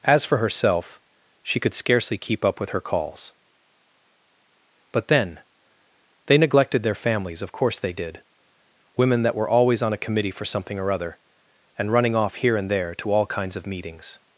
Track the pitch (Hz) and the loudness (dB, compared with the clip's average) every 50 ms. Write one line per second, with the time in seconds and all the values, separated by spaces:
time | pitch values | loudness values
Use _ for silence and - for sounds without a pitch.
0 | - 139 143 151 - - 147 120 113 104 - - - 104 90 85 - - - - | 4 4 4 4 4 0 0 0 0 -2 0 2 2 2 2 2 -2 -6 -20 -20
1 | _ _ _ _ _ _ _ _ _ - - 117 - 113 - - - - 123 120 | _ _ _ _ _ _ _ _ _ -6 -4 -2 -2 0 -2 0 2 2 2 2
2 | - - 113 101 - - 110 - - 101 - - 104 - - 95 - - - 85 | 2 0 -4 -6 -4 -4 -2 0 0 -2 0 -2 -8 -6 -6 -6 -4 -2 -2 -2
3 | 76 76 - - - - _ _ _ _ _ _ _ _ _ _ _ _ _ _ | -2 -4 -10 -14 -16 -16 _ _ _ _ _ _ _ _ _ _ _ _ _ _
4 | _ _ _ _ _ _ _ _ _ _ _ _ _ _ _ _ _ _ - 117 | _ _ _ _ _ _ _ _ _ _ _ _ _ _ _ _ _ _ -2 -2
5 | - - 151 135 104 87 80 - - _ _ _ _ _ _ _ _ _ _ _ | 2 2 2 2 2 -2 -8 -16 -20 _ _ _ _ _ _ _ _ _ _ _
6 | _ _ _ _ _ - 139 147 160 143 139 143 135 - - 123 107 110 101 - | _ _ _ _ _ 4 6 6 6 6 6 4 4 4 0 0 0 0 -4 0
7 | - 120 110 104 95 90 82 82 98 90 - - 131 120 - - - 95 87 - | -2 -2 0 0 -2 -6 -8 -8 -10 -10 -4 -2 -2 -2 0 -2 -6 -6 -4 -6
8 | 87 82 82 - _ _ _ _ _ _ _ _ _ _ _ _ _ _ _ - | -8 -8 -8 -14 _ _ _ _ _ _ _ _ _ _ _ _ _ _ _ 0
9 | 127 127 123 120 117 117 - 107 107 - 113 120 123 123 120 104 117 110 107 101 | 2 2 4 2 2 0 0 0 -2 2 4 4 4 4 2 2 0 -2 -2 -4
10 | - - 107 110 104 98 - - 104 - - 104 95 - 104 98 95 98 98 90 | -4 -2 -2 -2 -2 -2 -6 -6 -6 -4 -4 -4 -4 -6 -6 -4 -2 -2 -2 -2
11 | 87 85 - _ _ _ _ _ _ _ _ _ _ _ _ - 104 104 113 120 | -4 -8 -10 _ _ _ _ _ _ _ _ _ _ _ _ -6 -2 2 2 4
12 | 120 117 113 113 107 98 - - - 123 113 104 98 95 101 95 90 85 87 - | 4 4 2 2 0 0 -2 0 2 2 2 2 0 0 0 -2 -2 -4 -8 -6
13 | - 107 101 107 104 - - 107 98 95 92 98 90 98 98 90 85 85 82 82 | -2 0 2 2 2 0 -4 -6 -4 -4 -6 -8 -8 -8 -8 -8 -10 -12 -14 -12
14 | - - - - _ _ _ | -12 -12 -12 -14 _ _ _